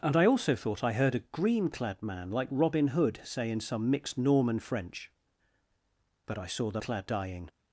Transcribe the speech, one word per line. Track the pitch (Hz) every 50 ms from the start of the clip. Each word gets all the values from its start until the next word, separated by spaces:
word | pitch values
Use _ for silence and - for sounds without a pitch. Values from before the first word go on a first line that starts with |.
| -
And | 156 139
I | 165 175
also | 220 269 240 - - 131
thought | - - 113 104 - -
I | 120 107
heard | 117 135 135 123
a | 120
green | - _ - 156 180 226 233 226 190 156
clad | - - 127 107 95 _
man, | 110 107 92 90 90 92
like | 104 127 131 -
Robin | 143 131 160 160 151 156 147 139
Hood, | 120 175 160 117 - - -
say | - - 135 117 113
in | 113 110
some | 107 - 123 110 113 123
mixed | 139 139 - - -
Norman | - 123 139 143 139 127 120 113 110
French, | - - 131 110 90 87 - - - - _ _ _ _ _ _ _ _ _ _ _ _ _ _ _ _ _ _ _ _ _ _ _
"But | - 107 104
I | 92
saw | 90 - - 120 107
the | 95
clad | 110 - - 117 101 95
dying." | - 113 101 95 92 90 87 87 80 _ _ _ _